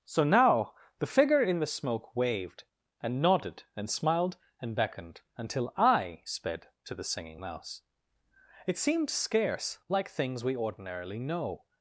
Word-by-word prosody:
So 160 - +2
now 230 - +6 0.3
the - - -1
figure 290 +1 +6
in 180 -2 +2
the 155 - +1
smoke 125 -7 -4
waved, 120 -7 -2 0.4
and 125 +4 -3
nodded, 180 +2 +3
and 105 +1 -7
smiled 165 - +1 0.2
and 115 -3 -6
beckoned, 85 -5 -3 0.2
until 120 +2 -4
I 210 - +4
sped - - -5 0.2
to - - -8
the - - -9
Singing 80 +1 -5
Mouse 95 - -10 0.9
it 185 -1 -1
seemed 305 0 +1
scarce 220 -2 0
like 195 +1 0
things 130 -5 -4
we 130 +1 0
ordinarily 95 -4 -6
know. 155 +7 -4
130 Hz, 145 wpm, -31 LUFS, 110-185 Hz, 0.9 s, now